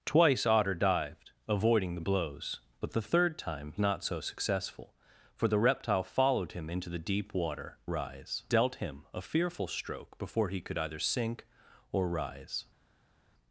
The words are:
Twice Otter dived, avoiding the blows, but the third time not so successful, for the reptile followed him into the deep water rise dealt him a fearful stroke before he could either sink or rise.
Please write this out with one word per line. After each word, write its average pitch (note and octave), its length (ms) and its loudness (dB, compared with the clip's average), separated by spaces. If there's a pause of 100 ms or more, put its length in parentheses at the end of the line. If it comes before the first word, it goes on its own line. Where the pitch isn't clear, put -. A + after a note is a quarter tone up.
Twice D#3 400 4
Otter A2 280 4
dived, E2+ 580 0 (160)
avoiding G#2 480 4
the E2+ 60 -4
blows, E2+ 600 -2 (180)
but - 140 -4
the A2 140 0
third F3 300 2
time D2+ 400 -6
not G2+ 240 0
so E2 180 -4
successful, - 720 -4 (420)
for A2+ 140 2
the G#2 100 4
reptile A2 440 2
followed B2+ 500 0
him D#2+ 160 -6
into F2 200 -4
the E2+ 100 -4
deep G2 340 -2
water D#2 540 -4
rise C#2+ 600 -6
dealt A#2+ 280 2
him D2 360 -8
a - 80 -6
fearful D#3+ 460 -2
stroke - 520 -8
before G2+ 300 -2
he F#2 120 -4
could E2+ 180 -6
either D#2 200 -4
sink A#2 480 -4 (460)
or F#2 160 2
rise. C#2 560 -6 (840)